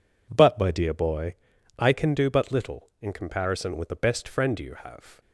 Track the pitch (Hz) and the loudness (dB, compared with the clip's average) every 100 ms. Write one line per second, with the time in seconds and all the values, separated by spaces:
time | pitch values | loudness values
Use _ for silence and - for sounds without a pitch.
0 | _ _ _ 113 151 - 92 85 82 78 | _ _ _ 6 6 6 0 2 -2 0
1 | 80 78 82 - _ _ _ - 120 139 | -2 -2 -6 -10 _ _ _ 0 2 2
2 | 156 143 139 135 - 127 - 69 - _ | 0 2 2 0 0 -2 -4 -12 -14 _
3 | 104 - 90 95 92 95 95 78 82 - | -10 -8 -8 -4 -2 -2 -4 -6 -6 -2
4 | 117 120 - - 131 110 67 65 - - | -2 -2 -6 -2 -2 -2 -8 -14 -16 -18
5 | - - _ | -20 -20 _